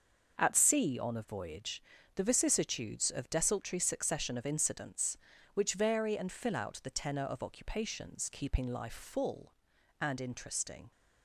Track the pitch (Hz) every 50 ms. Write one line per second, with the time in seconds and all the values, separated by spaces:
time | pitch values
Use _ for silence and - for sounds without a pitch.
0 | _ _ _ _ _ _ _ - - - - - - - 285 294 240 151 123 117
1 | 113 120 117 113 107 - 107 98 90 - - 98 110 - - - _ - - -
2 | - _ _ - 190 220 254 - - 302 - - 160 - - - 120 104 117 117
3 | - - - 143 127 - - 160 - - 214 190 - - - 180 - - - -
4 | - - 165 147 - - 123 123 - 143 151 151 - - 175 - 101 104 92 -
5 | - - - - - - - - - _ _ 196 202 - - 185 214 220 226 220
6 | 220 214 214 - 185 185 - - - 240 185 120 104 - - - - 135 - -
7 | - 147 143 143 135 - 131 - - - - - - - - 214 226 - - -
8 | - - - - - - - - 143 135 - - 127 123 123 120 117 117 - -
9 | - - - 269 277 180 110 - - - _ _ _ _ _ _ _ _ _ _
10 | 160 147 135 127 131 123 120 - - - - - - - - - - 120 _ _
11 | _ _ _ _